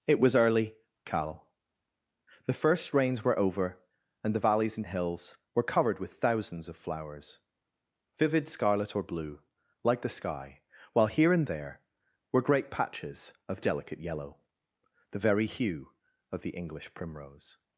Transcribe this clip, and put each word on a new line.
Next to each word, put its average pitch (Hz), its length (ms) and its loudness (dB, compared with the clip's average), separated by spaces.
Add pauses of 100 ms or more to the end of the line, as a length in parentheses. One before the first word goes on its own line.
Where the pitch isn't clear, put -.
It 147 120 4
was 120 160 6
early 113 400 4 (300)
cal; 78 460 -4 (920)
the 131 80 -2
first 170 400 0
rains 131 300 2
were 127 140 2
over 92 420 0 (440)
and 110 120 0
the 110 40 2
valleys 110 400 2
and 107 100 -6
hills 87 500 -4 (180)
were 120 80 4
covered 120 360 2
with 90 140 -8
thousands 101 560 -2
of 80 80 -12
flowers, 78 640 -8 (800)
vivid 156 320 2
scarlet 104 460 0
or 101 80 0
blue 78 380 -6 (420)
like 123 220 2
the 120 60 -4
sky, 71 520 -6 (320)
while 113 140 6
here 156 260 4
and 170 140 4
there 73 360 -8 (500)
were 123 100 4
great 135 280 2
patches - 640 -6 (160)
of 95 120 -4
delicate 78 400 -2
yellow, 76 380 -8 (760)
the 110 60 -8
very 104 280 2
hue 90 460 -4 (400)
of 90 100 -6
the 85 80 -6
English 78 440 -10
primrose. 73 640 -12 (200)